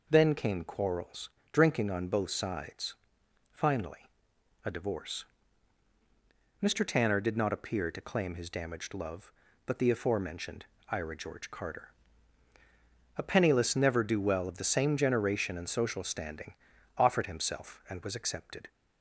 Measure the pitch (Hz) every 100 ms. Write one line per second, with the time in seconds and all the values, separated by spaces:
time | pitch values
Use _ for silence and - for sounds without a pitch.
0 | _ 156 156 147 113 92 82 - 98 90
1 | 87 - - _ _ 147 160 147 104 90
2 | 90 104 92 - 95 85 71 - - -
3 | _ _ _ _ _ - 151 131 87 -
4 | _ _ _ _ _ _ 107 87 98 82
5 | - - - _ _ _ _ _ _ _
6 | _ _ _ _ _ _ 202 - 196 139
7 | 113 101 107 110 107 101 - 110 85 92
8 | - 117 92 87 85 90 82 82 - 98
9 | 80 87 - _ _ _ - 127 123 117
10 | 127 110 90 80 - 82 - _ - 104
11 | 80 78 80 82 - - 87 - - _
12 | _ _ _ _ _ _ _ _ _ _
13 | _ - 143 190 170 127 117 135 135 123
14 | 107 110 98 95 92 90 95 139 143 143
15 | 139 123 101 101 - 90 87 - 117 98
16 | 92 - 78 76 - - _ - _ -
17 | 127 - 98 82 - - - - - -
18 | 104 95 - - _ - - _ _ _